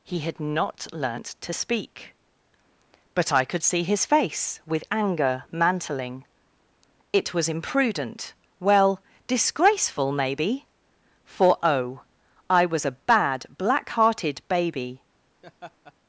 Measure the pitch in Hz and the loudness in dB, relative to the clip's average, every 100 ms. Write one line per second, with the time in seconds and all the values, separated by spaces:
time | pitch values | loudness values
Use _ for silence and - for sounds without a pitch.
0 | - 175 156 - 151 151 196 - - 165 | -6 -6 -4 -6 -4 -2 -4 -6 -14 -6
1 | 131 117 - - - 127 - 233 - - | -6 -6 -12 -14 -10 -8 -4 -4 -6 -16
2 | - _ _ _ _ _ _ _ _ _ | -20 _ _ _ _ _ _ _ _ _
3 | _ - 165 139 131 170 - 170 170 202 | _ -2 2 0 0 -2 -2 -2 -2 -2
4 | - 302 214 - - - - 160 - 220 | 2 2 0 -4 -8 -10 -6 -6 -4 -2
5 | 208 165 135 127 - 165 170 185 - 135 | -2 0 0 0 -6 0 2 0 -4 -6
6 | 127 131 - _ _ _ _ _ _ _ | -6 -10 -16 _ _ _ _ _ _ _
7 | _ 202 - 175 160 160 - 269 254 175 | _ -2 0 -2 -2 -4 -2 0 0 0
8 | 123 - - _ _ _ 185 202 196 196 | -6 -8 -16 _ _ _ 4 6 4 2
9 | _ _ - 247 - - 370 415 - - | _ _ -4 -2 -2 2 2 4 -4 -2
10 | 135 143 135 139 170 269 _ _ _ _ | -2 0 -2 -2 -2 -2 _ _ _ _
11 | _ _ _ - 185 - 170 139 123 131 | _ _ _ 4 4 6 2 2 -2 -8
12 | _ _ _ _ _ 180 175 160 143 127 | _ _ _ _ _ 4 4 2 -2 -4
13 | - 226 151 131 - - 190 277 - - | 2 2 2 -2 -8 -4 0 0 -2 2
14 | 220 220 156 139 _ 180 175 143 123 127 | 2 4 -4 -6 _ 0 0 -4 -8 -12
15 | _ _ _ _ 175 _ 170 _ 147 _ | _ _ _ _ -20 _ -20 _ -20 _